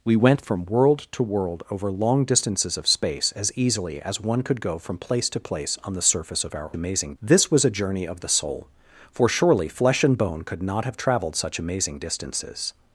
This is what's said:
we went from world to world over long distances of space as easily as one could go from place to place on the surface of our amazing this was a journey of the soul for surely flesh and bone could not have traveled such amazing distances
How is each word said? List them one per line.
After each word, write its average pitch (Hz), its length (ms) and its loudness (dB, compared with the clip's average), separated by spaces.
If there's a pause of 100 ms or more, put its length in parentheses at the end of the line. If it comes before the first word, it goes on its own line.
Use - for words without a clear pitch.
we 113 120 6
went 127 280 6
from 90 220 -2
world 131 460 4
to - 100 -6
world 95 480 0
over 98 220 -4
long 117 340 2
distances 107 500 0
of - 120 -6
space - 460 0
as 101 220 -2
easily 101 460 0
as - 180 -6
one 113 220 0
could 127 180 -2
go 85 200 -4
from 87 180 -6
place - 320 -2
to 120 100 -6
place 78 440 -6
on 98 100 -6
the 90 80 -4
surface - 420 0
of 82 120 -8
our 76 180 -8
amazing 85 480 -4
this 113 280 4
was 147 140 4
a 131 80 2
journey 95 340 -2
of 87 140 -10
the 90 80 -10
soul - 400 -4 (460)
for 117 160 4
surely 113 400 4
flesh 127 340 2
and 131 140 4
bone 82 240 -2
could 87 200 -8
not 98 220 -2
have 120 140 -6
traveled 104 400 0
such - 200 -4
amazing 82 420 -4
distances - 760 -8 (220)